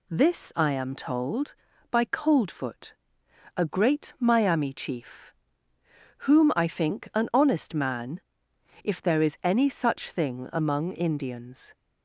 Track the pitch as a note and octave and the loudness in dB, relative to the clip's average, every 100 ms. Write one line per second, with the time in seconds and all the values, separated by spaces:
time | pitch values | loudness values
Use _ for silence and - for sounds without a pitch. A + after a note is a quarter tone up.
0 | _ E3 D#4 E4+ - - D3+ C3+ C3 C3 | _ 2 2 2 -6 0 0 0 -4 -6
1 | - B2 B2+ A3+ D4 _ _ _ _ A#3 | -4 -4 -2 -4 -6 _ _ _ _ 0
2 | A#3+ - D#4 D4 F#3+ - B2 - - _ | 0 -2 2 4 2 -6 -8 -8 -20 _
3 | _ _ _ _ - - E3 F#3 A3+ D4 | _ _ _ _ -10 -4 -2 2 2 0
4 | - - A#3+ A#3 G3+ E3 C#3+ - - B2 | -6 -2 2 4 4 2 -2 -6 -8 -8
5 | - - - _ _ _ _ _ _ _ | -10 -20 -20 _ _ _ _ _ _ _
6 | - _ - D4+ D4+ E3+ E3 - D#3 F#3+ | -20 _ 4 6 6 4 0 0 -2 -2
7 | - G#3+ A3+ B3+ D4 F#3+ - D#3 C3+ B2 | -4 -2 0 4 4 2 -2 -2 -2 -4
8 | B2 E3+ _ _ _ _ _ - - F3+ | -6 -10 _ _ _ _ _ -8 -6 -2
9 | F#3 D#3 D#3 - F3+ G#3 C#4 - A#3+ - | 0 2 2 0 0 2 2 2 0 0
10 | - - D3 B2 B2+ E3 D3+ C#3+ E3 - | -6 -4 -4 -4 -6 -2 0 0 -2 -2
11 | E3+ D3 C3+ A#2+ B2 B2+ - _ _ _ | -2 0 -4 -8 -10 -10 -12 _ _ _